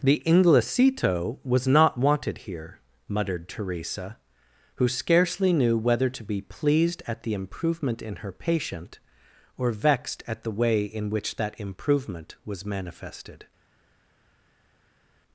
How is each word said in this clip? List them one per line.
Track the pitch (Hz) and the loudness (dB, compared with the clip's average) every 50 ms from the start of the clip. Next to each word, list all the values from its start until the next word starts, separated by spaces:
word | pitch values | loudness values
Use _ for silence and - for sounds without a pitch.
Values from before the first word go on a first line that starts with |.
| - | 4
"The | 131 147 - - | 4 2 2 4
Inglesito | 165 165 180 185 175 151 123 - - - - 254 269 262 - - 101 90 87 87 98 127 - _ | 4 4 6 8 8 6 6 4 2 2 4 4 4 4 2 0 0 2 0 -2 -4 -6 -6 _
was | 131 120 127 127 | 0 0 2 2
not | 131 135 151 160 156 - | 4 4 6 4 4 2
wanted | 123 123 143 147 147 - 110 82 | 2 2 2 2 2 -2 -6 -6
here," | - - 110 90 80 80 85 - _ _ _ _ _ _ | -6 -10 -10 -10 -8 -10 -12 -16 _ _ _ _ _ _
muttered | - 101 104 101 95 90 85 85 - | -4 -2 -2 0 -2 -2 -4 -6 -10
Teresa, | - - 104 92 90 85 80 - - - 92 98 110 _ _ _ _ _ _ _ _ _ _ _ _ | -8 -6 -4 -4 -4 -4 -6 -8 -8 -8 -8 -10 -12 _ _ _ _ _ _ _ _ _ _ _ _
who | - 127 | 0 0
scarcely | 123 - - - - 170 170 180 175 - - 196 185 | 0 0 -4 0 4 4 4 4 2 0 0 2 2
knew | 175 156 127 117 117 | 4 4 4 4 2
whether | 113 110 120 120 117 131 | 2 2 2 2 2 2
to | 127 131 - 110 | -2 -2 -6 -6
be | 101 104 101 | -4 -4 -4
pleased | 98 _ - - - 147 151 160 165 170 170 - - | -4 _ -12 -2 0 2 2 4 2 0 -2 -6 -8
at | - 113 - - | -8 -8 -6 -4
the | 113 107 | -4 -2
improvement | 98 95 95 - - - 165 165 - 147 127 113 - | -2 -4 -8 -8 -4 -2 -2 -2 -2 -2 -4 -4 -4
in | 113 110 98 | -6 -10 -8
her | - - 101 | -8 -8 -10
patient, | - _ - - 170 160 - - - 82 85 - - - _ _ _ _ _ _ _ _ _ _ _ | -10 _ -2 -2 -2 -2 -2 -6 -8 -10 -12 -14 -18 -20 _ _ _ _ _ _ _ _ _ _ _
or | - 131 123 | -2 -2 -2
vexed | 110 101 123 151 143 127 135 - - - - | -2 2 2 2 2 2 -2 -12 -12 -12 -8
at | - 113 - - | -8 -8 -6 -6
the | 113 | -6
way | 104 104 117 117 113 107 104 | -2 0 2 2 2 2 0
in | 101 - 110 104 104 | -2 -4 -6 -4 -2
which | 104 107 - - - | -2 -2 -4 -4 -4
that | - 110 107 - - | -4 -4 -6 -4 -8
improvement | 104 98 92 - - 147 143 143 123 120 95 104 - - - _ _ | -10 -10 -10 -6 0 0 0 0 0 -6 -10 -10 -10 -14 -20 _ _
was | 107 101 87 95 | -8 -8 -6 -6
manifested. | 104 101 98 92 87 - - - 87 - - - - 82 80 - _ _ _ _ _ _ _ _ _ _ _ _ _ _ _ _ _ _ _ _ _ _ _ _ _ _ _ _ _ _ _ _ _ _ _ _ _ | -6 -6 -4 -6 -8 -10 -10 -14 -14 -14 -14 -16 -18 -18 -18 -20 _ _ _ _ _ _ _ _ _ _ _ _ _ _ _ _ _ _ _ _ _ _ _ _ _ _ _ _ _ _ _ _ _ _ _ _ _